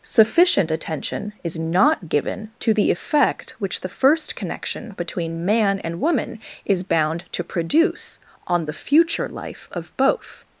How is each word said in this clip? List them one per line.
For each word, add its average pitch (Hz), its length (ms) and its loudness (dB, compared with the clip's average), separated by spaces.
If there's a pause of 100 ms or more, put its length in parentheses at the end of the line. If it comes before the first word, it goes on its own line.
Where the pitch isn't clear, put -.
Sufficient 220 680 4
attention - 640 -4 (100)
is 165 160 -4
not 175 500 2
given 135 400 -2 (120)
to 220 120 2
the 202 200 2
effect - 680 0
which - 220 -4
the - 80 -6
first - 480 0
connection 160 640 -6
between 170 460 -4
man 202 360 2
and 170 220 -4
woman 294 360 0 (280)
is 190 160 2
bound 165 500 0
to 180 100 -4
produce - 760 0 (280)
on 170 200 0
the 151 80 -6
future 302 540 2
life - 440 -8
of - 240 -8
both. - 480 0 (160)